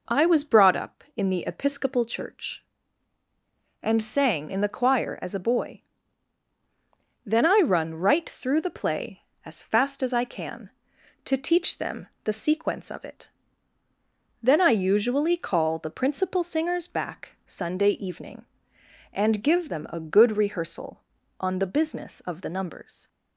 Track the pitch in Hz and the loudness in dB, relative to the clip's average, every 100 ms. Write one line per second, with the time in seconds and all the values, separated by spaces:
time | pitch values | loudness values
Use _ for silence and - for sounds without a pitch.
0 | - 254 339 320 - 220 196 180 90 _ | 0 2 4 4 6 8 8 4 -6 _
1 | - - 190 185 - 175 285 - 269 254 | -12 -2 0 0 -2 -2 -2 0 0 0
2 | 226 - - _ - - _ _ _ _ | -2 -6 -10 _ -12 -12 _ _ _ _
3 | _ _ _ _ _ _ _ _ - 226 | _ _ _ _ _ _ _ _ 0 0
4 | 220 285 269 160 151 196 202 - 247 254 | 2 2 2 0 -4 -2 -2 0 2 2
5 | 110 - 180 190 202 240 - - _ _ | 0 -6 -6 -2 0 0 -2 -10 _ _
6 | _ _ _ _ _ _ _ _ _ _ | _ _ _ _ _ _ _ _ _ _
7 | _ _ 214 226 302 415 277 175 160 160 | _ _ -2 2 4 4 4 2 0 -2
8 | 185 320 330 - 254 302 330 - 180 156 | 2 2 -2 -10 -2 0 -2 -4 -4 -2
9 | - 190 _ _ - - - 220 269 - | -6 -14 _ _ -10 -10 0 2 2 -2
10 | 254 240 247 - 160 - - _ _ _ | -2 -2 -4 -8 -10 -10 -16 _ _ _
11 | _ _ - 269 - 339 - - - - | _ _ -4 -2 2 2 2 -6 -6 -8
12 | - _ - 208 - 311 - - - - | -14 _ -6 -2 0 0 -2 -6 -10 -12
13 | - - - _ _ _ _ _ _ _ | -12 -16 -20 _ _ _ _ _ _ _
14 | _ _ _ _ 226 311 349 220 185 202 | _ _ _ _ 2 4 4 4 2 2
15 | 220 269 311 349 - 175 160 165 156 - | 2 0 0 -2 0 0 0 -2 -6 -2
16 | 262 - 370 359 339 320 330 349 - 160 | -2 0 -2 0 0 -2 -2 -4 -4 -6
17 | 139 160 - _ - - 170 180 202 - | -6 -10 -20 _ -14 -6 -4 2 2 2
18 | 190 170 156 - - _ _ _ _ - | -6 -8 -12 -14 -20 _ _ _ _ -20
19 | - - 214 208 262 349 320 165 156 165 | -10 -2 0 2 2 0 0 -8 -6 -8
20 | 160 196 226 208 202 - 170 - - - | 2 6 6 4 0 -2 -6 -6 -10 -14
21 | _ _ _ _ 185 185 185 277 320 - | _ _ _ _ -4 -2 0 0 0 -4
22 | - - - 165 160 180 185 - - - | -10 -10 -8 -8 -6 -6 -6 -8 -16 -16
23 | - _ _ | -16 _ _